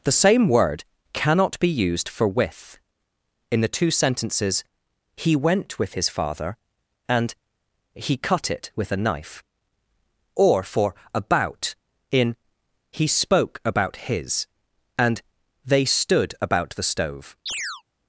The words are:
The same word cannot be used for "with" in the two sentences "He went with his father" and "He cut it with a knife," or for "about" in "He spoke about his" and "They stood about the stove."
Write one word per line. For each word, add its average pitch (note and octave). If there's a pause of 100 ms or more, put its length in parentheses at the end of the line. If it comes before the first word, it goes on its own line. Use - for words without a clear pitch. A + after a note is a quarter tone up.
The C#3
same G#3
word F#2 (300)
cannot E3+
be F3+
used F#2
for -
"with" G2+ (720)
in A2+
the A2+
two E3+
sentences A2+ (520)
"He E3
went E3
with G2
his F2+
father" D#2 (500)
and A#2 (580)
"He -
cut -
it -
with G2+
a G2
knife," E2+ (960)
or C#3+
for G#2 (180)
"about" A2 (360)
in A#2+ (560)
"He D#3
spoke -
about G#2
his" D#2 (500)
and A#2 (440)
"They C#3
stood C3
about F2
the F#2+
stove." D2 (760)